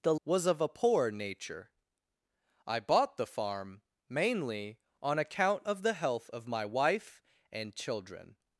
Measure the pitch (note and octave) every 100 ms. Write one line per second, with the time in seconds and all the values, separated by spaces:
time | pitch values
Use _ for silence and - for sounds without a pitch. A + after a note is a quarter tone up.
0 | E3 D#3 - F#3 F3 D#3 D#3 - A#3+ G#3+
1 | A#2 G#2 G2+ F#2+ - F2+ - _ _ _
2 | _ _ _ _ _ _ - A#2 G#2+ F3+
3 | C4+ - A#2 - G2+ G2 G2 F#2+ _ _
4 | _ C3 G#3 A#3 C3 G#2+ G#2 A2+ _ _
5 | C#3 D3+ D3+ - F#3+ G3+ G#3 G3 A3 F#3
6 | D#3 A#2 - A#2+ A#2 A2+ G#2 A#2 D3 G#3
7 | - - _ _ _ A2 G#2+ - - A2
8 | F#2+ F#2 F2 G2 _